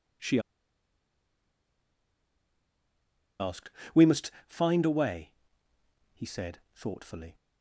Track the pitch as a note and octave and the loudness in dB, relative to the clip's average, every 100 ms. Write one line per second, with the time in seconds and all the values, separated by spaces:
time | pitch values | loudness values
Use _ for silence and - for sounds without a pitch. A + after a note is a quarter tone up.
0 | _ _ - B2 - _ _ _ _ _ | _ _ -2 -2 -2 _ _ _ _ _
1 | _ _ _ _ _ _ _ _ _ _ | _ _ _ _ _ _ _ _ _ _
2 | _ _ _ _ _ _ _ _ _ _ | _ _ _ _ _ _ _ _ _ _
3 | _ _ _ - F#2+ - - - - D#3+ | _ _ _ -8 -8 -8 -18 -20 0 6
4 | D#3+ D3 - - _ - E3+ F3 D#3+ D3+ | 8 6 -4 -18 _ -4 0 2 2 0
5 | C3 E2+ D2+ _ _ _ _ _ _ _ | -2 -4 -12 _ _ _ _ _ _ _
6 | _ _ A#2 - F2 - _ - A2 F#2 | _ _ -12 -10 -10 -12 _ -12 -12 -10
7 | - E2+ E2 - _ _ | -14 -16 -16 -20 _ _